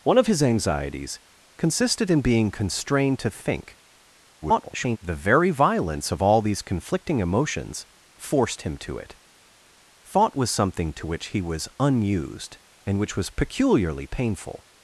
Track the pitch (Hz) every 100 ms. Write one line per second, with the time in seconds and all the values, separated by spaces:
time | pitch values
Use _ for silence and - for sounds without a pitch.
0 | - 226 247 175 143 113 92 73 71 69
1 | 67 - _ _ _ - 165 - 240 -
2 | 202 160 123 113 107 - 98 - - 139
3 | 139 135 113 - - - - - _ _
4 | _ _ _ _ - 220 - - 127 113
5 | 87 76 82 135 180 139 151 220 92 73
6 | - 82 98 110 107 101 - 90 - 185
7 | - 139 87 101 147 - 53 - - _
8 | _ - - 143 117 - - 71 - 58
9 | - - _ _ _ _ _ _ _ _
10 | - 196 220 139 120 - 101 - 80 -
11 | 80 82 - 110 85 80 - - 139 127
12 | 101 98 67 - - - _ _ - 98
13 | 104 - 95 - - - 269 170 85 69
14 | 69 - 120 95 - - _ _